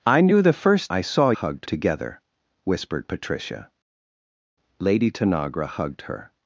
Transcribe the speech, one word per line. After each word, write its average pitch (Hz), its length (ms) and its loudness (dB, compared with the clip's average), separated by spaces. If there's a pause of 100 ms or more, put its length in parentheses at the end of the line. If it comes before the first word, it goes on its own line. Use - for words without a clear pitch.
"I 135 160 6
knew 190 200 6
the 180 120 6
first - 380 0
I 92 120 0
saw 135 300 2
hugged 78 360 -4
together, 76 580 -4 (440)
whispered - 440 -4
Patricia. - 600 -8 (1080)
Lady 107 320 2
Tanagra 78 560 0
hugged 71 360 -6
her. - 300 -12 (140)